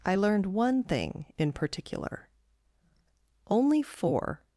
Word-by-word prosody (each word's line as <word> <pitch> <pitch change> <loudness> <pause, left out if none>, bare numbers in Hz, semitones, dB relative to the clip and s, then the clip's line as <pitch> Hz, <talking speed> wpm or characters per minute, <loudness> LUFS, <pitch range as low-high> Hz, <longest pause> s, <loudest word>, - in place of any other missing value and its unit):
I 185 - +2
learned 205 0 +3
one 245 +6 +2
thing 155 -8 -4
in 150 -2 +2
particular. 150 +1 -7 1.2
Only 280 +8 +5
four 285 - -2
205 Hz, 105 wpm, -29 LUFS, 180-250 Hz, 1.2 s, Only